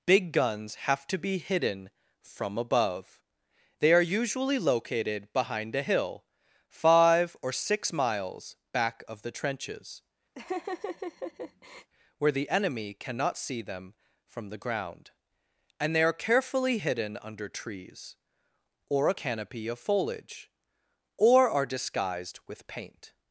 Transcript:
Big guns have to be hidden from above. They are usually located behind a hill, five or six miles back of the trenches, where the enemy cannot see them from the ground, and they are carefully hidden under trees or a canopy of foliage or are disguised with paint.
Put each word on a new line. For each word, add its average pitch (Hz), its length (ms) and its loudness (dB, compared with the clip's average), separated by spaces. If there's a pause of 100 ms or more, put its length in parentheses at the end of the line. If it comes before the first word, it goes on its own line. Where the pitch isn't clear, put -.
Big 185 240 6
guns 110 440 0
have - 320 0
to 190 100 -2
be 190 200 -2
hidden 117 540 -2 (300)
from 104 360 -6
above. 113 640 0 (580)
They 156 140 6
are 175 80 8
usually 240 560 0
located 113 720 0
behind 113 440 -2
a 139 80 -2
hill, 139 420 0 (440)
five 170 760 4
or 131 100 -4
six - 400 -2
miles 107 640 -2 (160)
back 120 380 -2
of 107 140 -12
the 120 80 -4
trenches, - 720 -8 (2250)
where 147 140 2
the 139 180 -4
enemy 135 440 -2
cannot 131 440 -4
see 120 240 -6
them 95 320 -10 (320)
from 107 220 -10
the 104 100 -10
ground, 101 540 -6 (680)
and 156 140 0
they 160 80 4
are 165 100 4
carefully 254 680 2
hidden 117 440 -2
under 107 280 -10
trees - 680 -12 (720)
or 143 200 2
a 196 60 2
canopy 113 560 -6
of 120 120 -4
foliage - 720 -2 (680)
or 247 320 8
are 139 160 2
disguised 95 840 -4
with - 200 -12
paint. - 460 -14 (180)